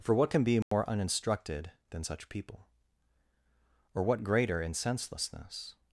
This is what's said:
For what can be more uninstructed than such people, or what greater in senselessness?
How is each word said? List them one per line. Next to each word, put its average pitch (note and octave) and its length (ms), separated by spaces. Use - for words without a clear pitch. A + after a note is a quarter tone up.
For A2+ 140
what C3 160
can D3 120
be A#2 160
more G#2 300
uninstructed F#2 800
than E2 120
such - 280
people, - 400
or F#2+ 80
what A2+ 220
greater G2+ 380
in E2 120
senselessness? - 1000